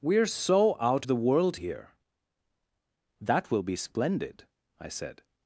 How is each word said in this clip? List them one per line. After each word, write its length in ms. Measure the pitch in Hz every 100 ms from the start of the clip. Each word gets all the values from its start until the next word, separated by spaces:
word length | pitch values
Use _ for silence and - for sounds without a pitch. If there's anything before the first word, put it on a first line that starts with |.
"We're 240 | 143 208
so 520 | 214 - - 185 214 -
out 260 | 117 135 127
the 100 | 123
world 400 | 117 143 180
here." 400 | 120 87 62 - _ _ _ _ _ _ _ _ _ _ _ _ _
"That 300 | 107 147 -
will 120 | 110
be 140 | 92 90
splendid," 680 | - - 143 190 - - _ _ _ _
I 100 | 78
said. 340 | - 69 - _ _